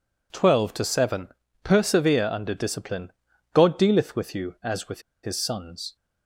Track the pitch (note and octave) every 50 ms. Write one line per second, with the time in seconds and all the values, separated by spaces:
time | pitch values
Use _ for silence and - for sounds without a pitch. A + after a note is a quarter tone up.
0 | _ _ _ _ _ _ - - - F#3+ D3 A#2 G#2+ G2 - - G#2+ - - C#3
1 | B2+ A2+ A2 F#2+ F#2 - _ _ _ _ _ _ _ - F#3+ G#3 G#3 - - F3+
2 | D3+ D#3+ D3 B2 G2+ G#2+ A2 G#2 G#2+ G2 G2+ - A2+ G#2 - A2+ - - G2+ F#2
3 | F#2 F#2+ _ _ _ _ _ _ _ _ _ - E3+ F3+ - - F#3+ G3+ G#3+ F3+
4 | D3+ - - A#2 G#2 - - G2+ F#2 F2+ - _ - A#2 G#2+ G2+ - - G2 -
5 | - _ _ _ _ G#2 F#2+ - - - A#2+ G2+ F2 E2 E2+ - - - _ _
6 | _ _ _ _ _